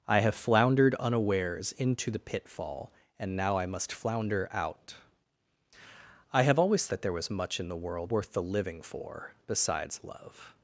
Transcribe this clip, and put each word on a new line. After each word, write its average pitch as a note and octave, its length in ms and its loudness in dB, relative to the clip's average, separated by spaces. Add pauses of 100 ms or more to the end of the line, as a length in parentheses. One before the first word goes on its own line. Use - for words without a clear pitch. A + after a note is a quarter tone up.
I G#2 120 6
have A2 160 4
floundered B2+ 600 6
unawares G2 760 0
into B2+ 380 -2
the G#2+ 80 -4
pitfall, - 720 -8 (280)
and F#2+ 160 -4
now F#2+ 220 2
I F#2 80 0
must F#2 280 -6
flounder G#2+ 580 -2
out. F2 440 -6 (1400)
I C3 100 6
have C#3 140 6
always F#3+ 320 2
that F#2+ 120 -2
there F#2+ 120 -2
was E2 160 -4
much F#2 300 -4
in F2 80 -6
the F2 80 -6
world F2 380 -4
worth G#2+ 260 -2
the G2 100 0
living F2+ 400 -2
for - 540 -10 (120)
besides - 560 -2
love. - 600 -16